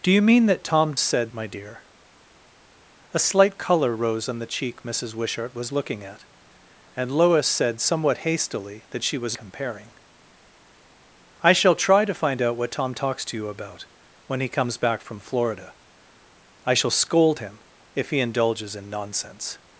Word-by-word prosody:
"Do 185 Hz, -, +4 dB
you 200 Hz, +2 st, +7 dB
mean 230 Hz, +2 st, +7 dB
that 190 Hz, -3 st, +2 dB
Tom 155 Hz, -2 st, +2 dB
said, 115 Hz, 0 st, +1 dB
my 110 Hz, -1 st, -7 dB
dear?" 105 Hz, +2 st, -14 dB, 1.3 s
A -, -, +2 dB
slight 195 Hz, 0 st, +5 dB
colour 150 Hz, -10 st, +1 dB
rose 110 Hz, 0 st, -2 dB
on 125 Hz, -, -4 dB
the 115 Hz, 0 st, -7 dB
cheek 125 Hz, -3 st, -6 dB
Missus 115 Hz, -1 st, -4 dB
Wishart 115 Hz, +2 st, -5 dB
was 120 Hz, +2 st, -7 dB
looking 130 Hz, -8 st, -4 dB
at; 95 Hz, -, -16 dB, 0.7 s
and 125 Hz, 0 st, -4 dB
Lois 160 Hz, -1 st, +4 dB
said 115 Hz, -1 st, +1 dB
somewhat 160 Hz, 0 st, +2 dB
hastily 110 Hz, -10 st, -3 dB
that 125 Hz, -, -7 dB
she 145 Hz, -, 0 dB
was 120 Hz, -2 st, -4 dB
comparing. 110 Hz, 0 st, -9 dB, 1.5 s
"I 170 Hz, -, +9 dB
shall 180 Hz, -2 st, +6 dB
try 195 Hz, +2 st, +5 dB
to 200 Hz, -, -2 dB
find 140 Hz, -6 st, -2 dB
out 120 Hz, -1 st, +1 dB
what 120 Hz, 0 st, -4 dB
Tom 130 Hz, -1 st, -3 dB
talks 135 Hz, 0 st, -3 dB
to -, -, -6 dB
you 105 Hz, -1 st, -6 dB
about, 105 Hz, -, -12 dB, 0.4 s
when 130 Hz, -1 st, -3 dB
he 130 Hz, -, -1 dB
comes 120 Hz, -3 st, -2 dB
back 115 Hz, -3 st, 0 dB
from 115 Hz, -4 st, -13 dB
Florida. 110 Hz, -4 st, -4 dB, 0.9 s
I -, -, +3 dB
shall -, -, +3 dB
scold 160 Hz, -4 st, +4 dB
him 105 Hz, 0 st, -13 dB, 0.3 s
if -, -, -3 dB
he 145 Hz, -, +1 dB
indulges 115 Hz, -3 st, -1 dB
in 100 Hz, 0 st, -13 dB
nonsense." 105 Hz, -1 st, -6 dB
120 Hz, 170 wpm, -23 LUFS, 110-155 Hz, 1.5 s, I